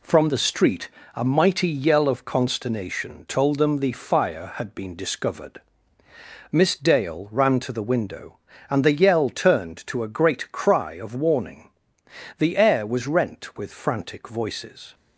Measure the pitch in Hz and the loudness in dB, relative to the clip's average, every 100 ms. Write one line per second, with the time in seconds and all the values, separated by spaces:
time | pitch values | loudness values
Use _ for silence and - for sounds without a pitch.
0 | - 165 156 135 - - 170 92 - - | 4 4 4 0 -2 2 2 2 -10 -16
1 | - - 123 147 185 185 175 143 143 151 | -14 -4 0 4 4 2 -2 0 2 4
2 | 143 123 - 135 123 - 127 110 92 - | 2 -2 -2 0 0 -2 -4 -6 -6 -8
3 | - - - - 143 147 151 143 135 123 | -8 -12 -6 0 0 2 0 2 -2 -4
4 | - 165 101 80 92 - 107 - 95 85 | 0 0 0 -6 -10 -10 -10 -8 -10 -8
5 | 95 - 117 - 71 - _ _ _ _ | -8 -4 -4 -4 -14 -18 _ _ _ _
6 | _ - - - - 151 185 - 143 139 | _ -20 -20 -20 -2 2 2 2 2 2
7 | 92 80 104 110 135 131 - 117 107 123 | 2 -8 -6 0 2 2 0 -6 -2 -2
8 | 101 78 78 _ _ - - 139 143 147 | -2 -8 -14 _ _ -20 -2 2 4 4
9 | 190 165 135 - 185 135 85 80 - 120 | 4 4 0 2 4 4 -2 -12 -8 -6
10 | 110 110 160 - - - - 170 80 82 | -4 0 0 0 -8 -2 2 2 0 -10
11 | 107 123 160 139 90 69 - _ _ _ | -10 -2 0 0 -2 -12 -20 _ _ _
12 | _ - - - 156 190 214 131 107 123 | _ -18 -18 -2 0 4 4 4 0 -2
13 | 127 170 131 80 - - 101 - - 113 | 0 0 0 -6 -16 -10 -10 -4 -2 -2
14 | - 101 - 113 107 - - - - _ | -6 -14 -8 -4 -4 -6 -14 -18 -20 _
15 | _ | _